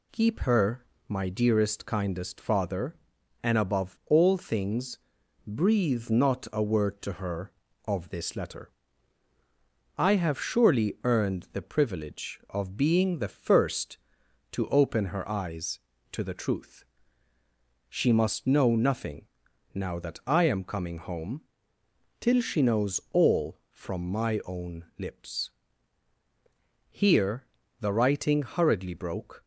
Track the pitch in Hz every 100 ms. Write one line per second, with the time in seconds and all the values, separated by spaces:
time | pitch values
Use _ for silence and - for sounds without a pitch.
0 | _ - 226 220 - 120 101 127 _ _
1 | _ 101 95 95 120 110 107 - - 110
2 | 101 90 90 - - 104 90 95 139 -
3 | _ _ _ _ 120 113 98 98 95 _
4 | _ 156 180 190 - 110 98 113 131 -
5 | _ _ _ _ 104 110 190 220 175 120
6 | 113 113 139 123 - 110 104 107 101 -
7 | - 92 92 82 90 _ _ _ - 98
8 | 85 87 - 107 87 - - _ _ _
9 | _ _ _ _ _ _ _ _ _ -
10 | 170 202 170 139 - 233 226 127 107 -
11 | 120 117 101 92 - 101 - - 131 90
12 | 78 - - - _ 101 95 101 147 175
13 | 190 165 101 - - 190 - - - -
14 | _ _ _ _ _ - 113 143 135 113
15 | 95 95 - 104 87 82 - - _ _
16 | _ - 95 92 - 107 - - _ _
17 | _ _ _ _ _ _ _ _ _ -
18 | 127 113 110 - - 143 127 117 127 131
19 | 85 73 - _ _ _ _ 98 95 87
20 | 87 - - 156 165 98 92 101 87 85
21 | - 85 85 151 _ _ _ _ _ _
22 | _ _ - 254 233 160 127 110 101 -
23 | _ 175 156 90 76 - _ _ - 92
24 | 90 104 113 110 - 90 87 82 - -
25 | 92 - - - - _ _ _ _ _
26 | _ _ _ _ _ _ _ _ _ -
27 | 202 143 98 135 _ _ _ _ 104 104
28 | 127 143 147 147 127 - 165 101 92 85
29 | 87 90 - -